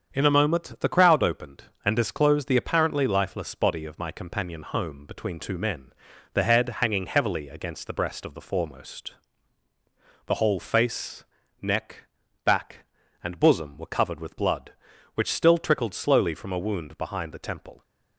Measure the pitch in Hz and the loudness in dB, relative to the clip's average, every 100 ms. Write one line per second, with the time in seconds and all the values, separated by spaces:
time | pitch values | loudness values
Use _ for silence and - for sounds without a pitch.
0 | _ 135 147 143 147 170 - 113 127 - | _ 2 4 6 4 0 -2 -4 0 6
1 | 180 156 98 80 71 69 - _ 98 110 | 6 6 4 0 -10 -16 -20 _ -2 0
2 | 113 - 147 147 135 123 - 165 156 147 | -2 2 4 4 2 0 2 0 2 2
3 | 131 98 95 - 87 - 101 87 78 - | 2 2 0 -4 -10 0 0 0 -8 -6
4 | 82 - 90 - 90 82 78 123 87 71 | -8 -6 -8 -6 -6 -8 -6 -4 -4 -8
5 | 71 - 101 82 - 90 107 78 67 _ | -14 -8 -6 -6 -6 -4 -4 -4 -12 _
6 | - - _ - 95 117 120 107 117 101 | -20 -20 _ -2 2 2 2 -2 -2 -2
7 | 90 147 120 82 71 76 87 80 - 85 | -2 -2 0 -4 -6 -8 -8 -8 -8 -4
8 | 87 - 90 76 - 95 80 67 - - | -4 -4 -12 -14 -4 -2 -2 -8 -16 -16
9 | - - _ _ _ _ _ _ _ _ | -16 -20 _ _ _ _ _ _ _ _
10 | _ _ - 101 110 95 - 113 120 - | _ _ -6 0 0 0 0 0 0 -4
11 | - - _ _ _ _ 98 104 _ - | -12 -16 _ _ _ _ -2 -2 _ -20
12 | _ _ _ _ - 98 - - _ _ | _ _ _ _ 2 2 0 -20 _ _
13 | _ _ 90 85 156 101 76 71 82 - | _ _ -10 4 4 4 -2 -10 -6 -2
14 | 110 78 80 - 98 76 - _ _ - | 0 -2 -8 0 2 2 -4 _ _ -20
15 | _ - - - 165 170 - 151 113 - | _ -4 -4 4 4 4 2 0 0 -2
16 | - 135 92 78 98 92 101 98 76 - | 2 4 4 -2 -4 -4 -2 -4 -6 -8
17 | 82 98 80 78 - 87 - - _ _ | -6 -4 -6 -8 -8 -8 -10 -20 _ _
18 | _ | _